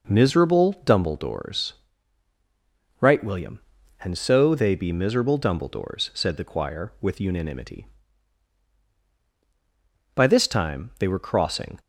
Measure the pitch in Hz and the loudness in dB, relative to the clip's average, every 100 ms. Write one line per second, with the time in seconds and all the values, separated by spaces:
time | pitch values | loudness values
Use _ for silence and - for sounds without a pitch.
0 | - 104 135 170 170 175 185 196 - 104 | 2 4 6 4 4 4 2 0 2 4
1 | 82 76 64 50 - - - - _ _ | 2 -4 -6 -8 -8 -8 -8 -12 _ _
2 | _ _ _ _ _ _ _ _ _ _ | _ _ _ _ _ _ _ _ _ _
3 | 127 147 107 95 78 - _ _ _ _ | 2 4 0 -6 -8 -14 _ _ _ _
4 | 92 87 - 131 151 156 107 95 90 85 | -8 -6 2 4 4 2 0 0 -2 -2
5 | 98 123 120 143 117 87 67 53 50 - | -2 -2 0 0 0 -2 -6 -10 -10 -8
6 | - - 95 76 - 80 73 78 98 _ | -8 -4 -4 -4 -6 -6 -6 -8 -12 _
7 | 98 - 98 87 80 64 62 50 - _ | -6 -4 -4 -4 -6 -10 -14 -16 -20 _
8 | _ _ _ _ _ _ _ _ _ _ | _ _ _ _ _ _ _ _ _ _
9 | _ _ _ _ _ _ _ _ _ _ | _ _ _ _ _ _ _ _ _ _
10 | _ - 131 240 - 110 80 69 107 - | _ 2 6 6 4 0 -2 -6 -12 -4
11 | 95 92 - 104 80 - - - | -2 -2 0 0 0 -4 -10 -14